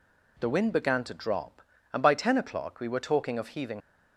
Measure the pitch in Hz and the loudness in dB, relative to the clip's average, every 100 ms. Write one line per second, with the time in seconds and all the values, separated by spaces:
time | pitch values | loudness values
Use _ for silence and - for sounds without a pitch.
0 | _ _ _ - 120 151 220 180 139 127 | _ _ _ -4 0 2 2 2 2 0
1 | 123 90 110 95 - - _ _ _ 127 | -2 -6 -2 -2 -4 -18 _ _ _ 4
2 | 139 143 226 262 - 87 76 - 120 123 | 4 4 2 0 0 -6 -6 -6 -4 -4
3 | - 151 - 120 107 147 127 104 _ _ | 0 0 0 -4 -6 -8 -8 -10 _ _
4 | _ | _